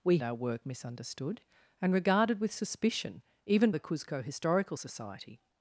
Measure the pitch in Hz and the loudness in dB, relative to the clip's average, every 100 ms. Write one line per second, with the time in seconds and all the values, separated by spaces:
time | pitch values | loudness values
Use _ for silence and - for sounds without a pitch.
0 | 180 175 120 117 123 117 135 123 120 120 | 4 4 2 -2 -2 -2 -6 -10 -10 -10
1 | 123 - 135 233 _ _ _ _ 185 185 | -12 -6 -6 -6 _ _ _ _ 2 4
2 | 180 196 220 214 214 - 208 - 226 - | 4 4 4 2 -2 -4 -8 0 0 0
3 | 101 - _ _ - 208 226 156 - 156 | -8 -12 _ _ 2 4 4 2 -4 -6
4 | - 139 120 - 165 180 196 165 - - | -4 -6 -6 -2 2 2 2 -6 -8 -10
5 | 107 92 - 113 _ _ | -12 -12 -14 -18 _ _